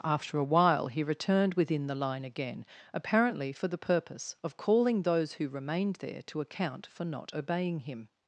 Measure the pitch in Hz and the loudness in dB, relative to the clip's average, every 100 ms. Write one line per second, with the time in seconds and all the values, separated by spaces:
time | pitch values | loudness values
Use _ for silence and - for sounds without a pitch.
0 | 160 151 - 147 139 160 175 147 - 127 | 0 -2 0 -2 4 6 6 4 0 -2
1 | 147 151 - 196 196 180 160 151 139 139 | -2 -2 2 4 4 2 2 0 -2 -2
2 | 135 131 131 120 127 120 - - - - | -2 -4 -8 -6 -6 -6 -14 -20 -8 -8
3 | - 220 240 208 139 135 185 180 - 175 | 2 4 4 0 -4 -2 -4 -4 2 0
4 | - 117 - - 160 - - 226 240 220 | 0 -12 -12 -8 -10 -4 4 4 4 2
5 | 175 170 156 - 147 139 139 170 202 185 | 2 2 0 -2 -4 -4 -4 0 0 -2
6 | 135 - - 156 143 - 165 131 - - | -8 -8 -8 -6 -6 -2 -4 -4 -14 -8
7 | 170 151 - 151 143 175 180 165 131 117 | -6 -6 -6 -8 -2 -2 0 -4 -6 -10
8 | 113 _ | -14 _